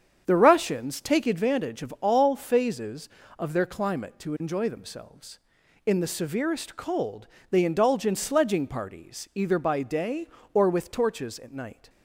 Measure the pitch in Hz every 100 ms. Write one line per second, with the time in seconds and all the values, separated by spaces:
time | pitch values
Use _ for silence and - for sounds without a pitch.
0 | _ _ - 175 262 330 - 131 131 -
1 | - 302 240 170 226 269 135 117 123 -
2 | 202 240 277 269 - 247 247 135 110 135
3 | - - - - 147 165 180 - 202 165
4 | 104 _ 160 151 165 180 226 117 - 117
5 | 113 - - - _ _ _ _ - 190
6 | 170 - 160 190 302 320 - - - 349
7 | 117 107 - - _ 185 170 165 226 262
8 | 214 190 - 294 254 190 135 131 95 85
9 | 85 - - 196 190 180 156 147 127 156
10 | 190 302 330 - _ 214 196 175 - -
11 | 226 - 123 - 120 135 117 - - _